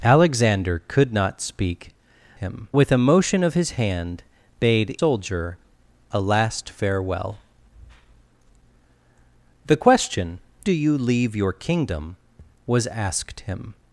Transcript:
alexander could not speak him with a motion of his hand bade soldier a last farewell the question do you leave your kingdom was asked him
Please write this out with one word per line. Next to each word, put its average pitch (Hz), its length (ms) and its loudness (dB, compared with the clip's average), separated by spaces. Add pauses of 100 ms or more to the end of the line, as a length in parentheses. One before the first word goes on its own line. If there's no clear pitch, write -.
alexander 113 840 2
could 135 260 2
not 98 280 -2
speak - 500 -6 (440)
him - 360 -12
with 139 200 4
a 127 60 4
motion 175 440 4
of 170 120 0
his 175 180 -2
hand 87 500 -4 (380)
bade 113 360 2
soldier 90 640 -2 (540)
a 104 80 0
last 104 500 0
farewell 98 720 -4 (2250)
the 156 100 4
question 92 640 2 (240)
do 196 80 0
you 151 260 2
leave 120 380 0
your 98 160 0
kingdom 90 640 -4 (500)
was 120 220 0
asked - 540 -6
him 104 320 -10 (200)